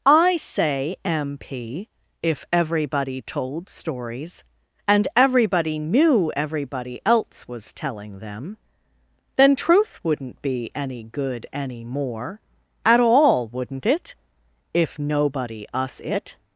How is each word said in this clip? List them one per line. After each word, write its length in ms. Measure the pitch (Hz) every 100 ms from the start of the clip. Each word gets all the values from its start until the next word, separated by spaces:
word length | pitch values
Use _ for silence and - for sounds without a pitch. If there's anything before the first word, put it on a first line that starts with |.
"I 320 | - 208 359 349
say, 600 | - - 160 139 143 -
M. 340 | - 160 143 143
P., 520 | - 131 117 139 220 _ _ _
if 240 | 165 151 -
everybody 720 | 175 156 160 147 143 135 131
told 460 | - 151 131 151 185
stories, 760 | - - 127 120 120 165 - _ _ _ _ -
and 200 | 208 202 -
everybody 640 | 262 247 214 180 160 156
knew 540 | 151 220 330 240 165 -
everybody 640 | 147 151 139 131 123 123 196
else 420 | 233 - - -
was 260 | 120 -
telling 460 | - 147 107 104 98
them, 380 | 107 104 151 220 _ _ _ _ _ _ _ -
then 200 | 277
truth 460 | 269 - 359 427 -
wouldn't 380 | 170 151 131 -
be 280 | 139 123 120
any 280 | 147 139 123
good 440 | 113 143 135 120 -
any 300 | 147 135 120
more 580 | 117 135 135 113 131 214 _ _ _ _
at 160 | 220 240
all, 460 | 233 254 294 139 113
wouldn't 380 | 123 120 135 202
it? 280 | 311 - - _ _ _ _ _
If 260 | 170 165 -
nobody 680 | 147 151 147 139 120 110 -
us 260 | 131 131 -
it?" 360 | 131 247 - - _